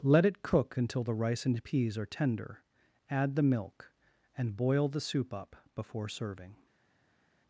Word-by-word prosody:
Let 150 Hz, +6 st, +8 dB
it 205 Hz, -2 st, +2 dB
cook 160 Hz, -8 st, +2 dB
until 120 Hz, +1 st, 0 dB
the 120 Hz, 0 st, -1 dB
rice 115 Hz, +1 st, -1 dB
and 120 Hz, -3 st, +1 dB
peas 115 Hz, -5 st, 0 dB
are 105 Hz, -, -3 dB
tender, 125 Hz, -, -3 dB, 0.5 s
add 140 Hz, 0 st, 0 dB
the 155 Hz, -, +3 dB
milk 125 Hz, -8 st, 0 dB, 0.4 s
and 115 Hz, -5 st, -3 dB
boil 135 Hz, +5 st, +3 dB
the 145 Hz, +1 st, -3 dB
soup 130 Hz, -6 st, -2 dB
up 95 Hz, -2 st, -10 dB, 0.2 s
before 105 Hz, -1 st, -6 dB
serving. 100 Hz, -2 st, -9 dB
125 Hz, 160 wpm, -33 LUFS, 110-140 Hz, 0.5 s, Let